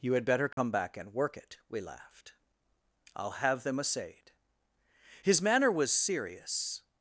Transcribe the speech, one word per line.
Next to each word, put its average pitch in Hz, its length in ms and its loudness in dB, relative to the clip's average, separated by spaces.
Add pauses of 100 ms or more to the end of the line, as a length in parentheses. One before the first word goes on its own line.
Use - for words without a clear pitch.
"You 127 120 2
had 123 120 2
better 131 240 4
come 120 220 0
back 98 260 -2
and 101 160 -12
work 139 240 0
it," - 220 -18 (100)
we 117 100 -4
laughed. - 540 -14 (800)
"I'll - 220 -6
have 131 280 -2
them 135 160 -2
assayed." 98 520 -6 (920)
His 190 180 4
manner 240 300 4
was 151 200 2
serious. - 920 -4 (180)